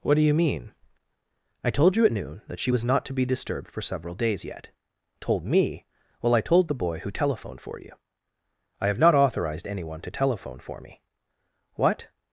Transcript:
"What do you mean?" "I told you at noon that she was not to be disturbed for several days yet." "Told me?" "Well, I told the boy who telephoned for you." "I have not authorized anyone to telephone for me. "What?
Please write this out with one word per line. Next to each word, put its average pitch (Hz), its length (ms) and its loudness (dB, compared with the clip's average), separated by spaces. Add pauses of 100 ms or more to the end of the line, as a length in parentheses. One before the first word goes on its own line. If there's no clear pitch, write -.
"What 147 140 4
do 151 60 4
you 151 120 4
mean?" 120 400 0 (880)
"I 123 60 2
told 160 260 4
you 226 100 4
at 196 80 4
noon 85 360 -4
that - 120 -8
she - 120 0
was 120 160 2
not 127 220 0
to 135 80 -8
be 131 100 0
disturbed 123 460 -4
for - 120 -8
several 85 320 -6
days 110 300 -2
yet." - 240 -10 (520)
"Told 92 240 0
me?" 110 420 0 (360)
"Well, 120 120 4
I 113 80 4
told 170 260 4
the 151 60 -2
boy 87 260 -2
who - 100 -4
telephoned 120 520 -4
for - 180 -10
you." - 120 -16 (880)
"I 101 80 0
have 101 100 0
not 160 160 6
authorized 104 540 2
anyone 82 340 -6
to - 80 -8
telephone 110 500 -2
for - 200 -10
me. - 200 -18 (760)
"What? 160 320 0 (240)